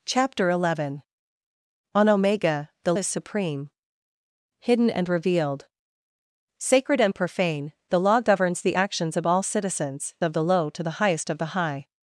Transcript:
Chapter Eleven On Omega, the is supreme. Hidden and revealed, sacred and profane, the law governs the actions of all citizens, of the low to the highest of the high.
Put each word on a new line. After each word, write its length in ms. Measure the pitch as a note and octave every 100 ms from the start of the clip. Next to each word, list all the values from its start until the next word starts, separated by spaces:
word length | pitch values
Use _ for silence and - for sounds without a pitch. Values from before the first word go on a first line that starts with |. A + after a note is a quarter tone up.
Chapter 440 | - B3+ C4 - F3+
Eleven 540 | F3 F3 D#3+ C#3+ C#3+ _ _ _ _ _ _ _ _ _
On 160 | G3+ G#3+
Omega, 600 | G#3 G3 G#3 E3 D3 D3 _
the 100 | F3+
is 140 | E3+ F3+
supreme. 640 | F3 - G#3 F3+ C#3+ C#3+ _ _ _ _ _ _ _ _ _
Hidden 300 | - A#3+ A#3
and 180 | - F3+
revealed, 580 | F3 F3+ F3 D3 C#3 - _ _ _ _ _ _ _ _ _
sacred 420 | - C4 C4 C#4
and 140 | G3+
profane, 580 | - F3+ - F3+ D3+ C#3+ _ _
the 80 | F3+
law 220 | G3 A#3
governs 400 | A3+ G3 F3+ F3
the 160 | G3
actions 420 | F3+ G3 - E3 E3+
of 80 |
all 180 | E3+ F3+
citizens, 720 | G3 G#3+ F#3+ - C#3+ C#3 - _
of 100 | E3+
the 100 | D#3+
low 280 | E3 F#3 D3+
to 120 | -
the 160 | E3 D#3
highest 320 | G#3 D#3+ -
of 80 | D#3+
the 140 | D#3+
high. 320 | F#3+ E3 C#3 - _